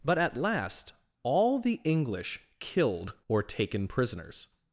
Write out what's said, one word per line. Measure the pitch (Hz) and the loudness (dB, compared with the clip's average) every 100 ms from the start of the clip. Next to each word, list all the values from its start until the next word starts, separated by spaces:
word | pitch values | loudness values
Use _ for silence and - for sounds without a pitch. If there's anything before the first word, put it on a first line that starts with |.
But | 147 170 | 2 2
at | 170 120 | 2 0
last | 196 196 98 - - - _ _ | 0 0 -2 -6 -10 -18 _ _
all | 123 156 233 269 | 0 4 4 4
the | 233 226 | 0 0
English | 156 160 131 92 - - _ _ | 2 2 0 -4 -6 -10 _ _
killed | - 190 139 87 92 - - | -4 2 2 0 -8 -12 0
or | 107 | 0
taken | - - 104 104 | 0 -2 -2 0
prisoners. | 98 - 123 85 78 - - _ _ | -2 0 0 -2 -10 -12 -14 _ _